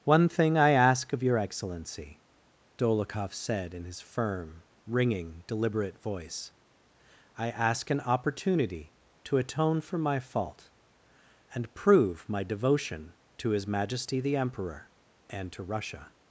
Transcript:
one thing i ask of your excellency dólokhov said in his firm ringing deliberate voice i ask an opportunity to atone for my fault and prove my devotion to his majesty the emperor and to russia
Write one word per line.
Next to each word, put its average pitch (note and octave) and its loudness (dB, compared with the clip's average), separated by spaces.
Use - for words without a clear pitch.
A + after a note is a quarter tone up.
one E3 6
thing D#3+ 2
i D3 8
ask B2+ 6
of B2 -4
your B2 2
excellency E2+ -6
dólokhov G#2+ 0
said F#2+ -4
in F2 -10
his F2+ -12
firm F2+ -4
ringing G2+ 0
deliberate G#2+ -2
voice F2+ -8
i A#2 -2
ask A#2 0
an C#3+ 0
opportunity B2+ 0
to C#3 0
atone D#3 0
for E3+ -6
my C#3+ 0
fault - -6
and A#2 -6
prove B2+ 4
my G2+ -2
devotion G2+ -2
to - -2
his G2+ 0
majesty G#2 -2
the C#3 -2
emperor G#2 -4
and F#2+ -8
to - -12
russia F#2 -8